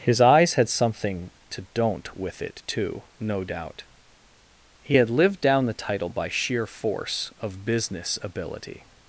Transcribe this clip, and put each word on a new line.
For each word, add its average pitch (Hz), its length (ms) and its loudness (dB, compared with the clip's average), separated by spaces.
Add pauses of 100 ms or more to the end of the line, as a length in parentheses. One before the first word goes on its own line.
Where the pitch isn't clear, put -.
His 117 180 2
eyes 147 360 8
had 120 120 4
something 101 600 -2 (220)
to 95 120 -12 (120)
don't 113 420 -2
with 92 240 -8
it, - 240 -10
too, - 380 -6 (160)
no 104 240 -4
doubt. 85 400 -10 (960)
He 139 160 2
had 120 140 6
lived 175 320 2
down 135 240 4
the 113 80 -2
title 95 340 -4
by 92 220 -4
sheer 117 360 -2
force - 640 -6 (100)
of 98 240 -10
business 110 580 -2
ability. - 600 -10 (240)